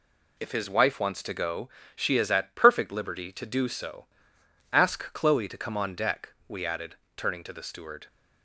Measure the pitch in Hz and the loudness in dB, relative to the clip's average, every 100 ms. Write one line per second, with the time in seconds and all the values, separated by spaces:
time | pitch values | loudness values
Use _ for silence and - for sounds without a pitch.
0 | _ _ _ _ - 120 98 101 135 - | _ _ _ _ -4 -4 0 4 4 4
1 | 98 92 - 95 85 85 123 - - - | -2 -2 -8 -4 -4 -4 -8 -16 -20 -6
2 | - 127 101 95 - - 233 233 104 104 | 0 2 4 2 0 8 8 8 -4 -4
3 | 95 87 90 - 110 127 127 - 82 - | -6 -8 -10 -10 -4 -2 -2 -4 -8 -10
4 | - _ _ _ _ _ _ 135 170 - | -20 _ _ _ _ _ _ 2 2 0
5 | - - 151 143 101 - - 107 98 90 | -12 0 4 4 0 -6 -4 -2 -2 -2
6 | 107 - - _ _ 101 85 82 82 - | -2 -2 -10 _ _ -6 -4 -6 -8 -14
7 | _ - 104 87 85 85 - - 80 76 | _ -4 -4 -4 -10 -12 -12 -12 -12 -14
8 | - _ _ _ | -16 _ _ _